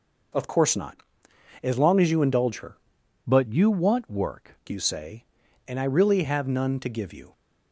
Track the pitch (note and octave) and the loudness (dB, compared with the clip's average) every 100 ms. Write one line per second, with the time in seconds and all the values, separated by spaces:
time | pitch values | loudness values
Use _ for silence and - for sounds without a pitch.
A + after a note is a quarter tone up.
0 | _ _ _ C#3 - - D3+ G#2 D2+ - | _ _ _ -6 0 2 2 0 -6 -14
1 | _ _ _ _ _ - B2+ B2 D3+ G3 | _ _ _ _ _ -6 -4 2 4 4
2 | E3+ D#3+ C#3 B2 B2 - E2 - _ _ | 4 2 2 2 0 -4 -14 -20 _ _
3 | _ _ - C3 A#2+ A#2+ G#3+ G3 F3+ B3 | _ _ 2 2 2 2 2 2 0 0
4 | - G2+ E2+ - - _ - G2 - D#2+ | -4 -4 -4 -6 -20 _ -10 -6 -4 -6
5 | D2+ A2 _ _ _ _ - B2+ C3+ C#3 | -10 -14 _ _ _ _ -10 -4 0 2
6 | G#3 G3+ C#3 D3 C3+ C3 C3+ C3+ B2+ A2+ | 2 2 0 -4 -2 -2 -2 -2 -4 -6
7 | G2 C#2+ B1 _ _ _ _ | -8 -10 -20 _ _ _ _